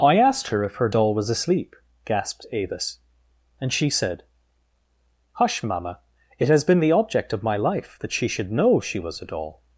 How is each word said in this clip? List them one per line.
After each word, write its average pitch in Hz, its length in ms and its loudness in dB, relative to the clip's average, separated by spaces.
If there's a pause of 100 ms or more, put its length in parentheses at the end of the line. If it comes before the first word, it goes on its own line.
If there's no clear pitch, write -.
"I 147 160 6
asked 262 300 2
her 104 160 0
if 101 140 -6
her 117 120 0
doll 107 260 2
was 104 160 -2
asleep," 160 460 -2 (300)
gasped - 480 -4
Avis," 95 460 -6 (600)
and 131 140 -4
she 151 160 0
said, 92 340 -2 (1080)
Hush, - 280 0
mamma! 87 380 -6 (380)
It 123 100 0
has 147 160 4
been 180 160 4
the 156 140 4
object 170 400 0
of 101 100 -4
my 107 140 0
life 143 420 -4
that - 140 -8
she 117 160 -2
should 98 200 -4
know 160 300 4
she - 200 -6
was 82 220 -8
a - 40 -12
doll." 80 360 -10 (160)